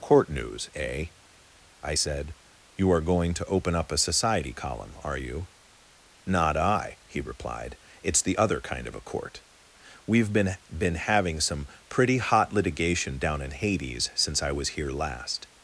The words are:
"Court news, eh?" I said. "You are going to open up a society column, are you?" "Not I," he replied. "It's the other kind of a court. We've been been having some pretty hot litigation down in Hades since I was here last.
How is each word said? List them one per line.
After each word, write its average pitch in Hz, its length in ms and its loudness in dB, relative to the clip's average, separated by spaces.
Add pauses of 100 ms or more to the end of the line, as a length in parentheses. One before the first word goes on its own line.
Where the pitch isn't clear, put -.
"Court 127 280 8
news, 57 460 -6
eh?" 73 320 -4 (760)
I 73 120 -4
said. 73 420 -2 (420)
"You 95 160 4
are 82 80 6
going 87 320 2
to - 140 -2
open 90 280 2
up 80 160 -2
a 82 60 -2
society 85 560 0
column, 55 500 -8
are 73 140 -4
you?" 65 300 -8 (800)
"Not 82 280 2
I," 87 520 0
he 71 160 -6
replied. 58 560 -10 (240)
"It's - 180 2
the 92 160 0
other 98 240 2
kind 62 280 -8
of - 80 -10
a 50 60 -12
court. - 420 -8 (600)
We've 107 280 4
been 98 240 2 (120)
been 82 260 0
having 90 440 2
some 73 280 -2 (200)
pretty 131 300 4
hot 110 340 4
litigation 85 680 0
down 76 220 -2
in 67 100 -8
Hades 67 640 -4
since - 280 -2
I 73 80 -2
was 71 240 -4
here 71 160 -4
last. 67 560 -6 (160)